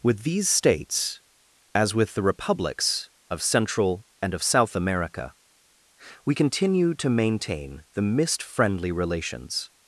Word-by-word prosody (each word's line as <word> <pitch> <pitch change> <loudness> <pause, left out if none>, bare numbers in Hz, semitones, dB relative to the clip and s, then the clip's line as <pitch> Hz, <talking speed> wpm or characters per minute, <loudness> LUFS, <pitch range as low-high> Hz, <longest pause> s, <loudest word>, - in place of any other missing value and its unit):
With 115 -3 +2
these 185 +6 +1
States, - - +3 0.5
as 105 0 +3
with 110 -1 +1
the 105 - -2
Republics 95 -1 0 0.2
of - - -5
Central 105 -2 +1
and 95 -1 -3
of 90 - -5
South - - +4
America, 90 -2 -3 0.9
we 145 - +2
continue 170 +4 +2
to 145 -3 -2
maintain 100 - -2
the 100 - -2
mist 125 +11 +1
friendly 95 -7 0
relations. 85 -8 -4
105 Hz, 130 wpm, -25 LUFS, 90-130 Hz, 0.9 s, South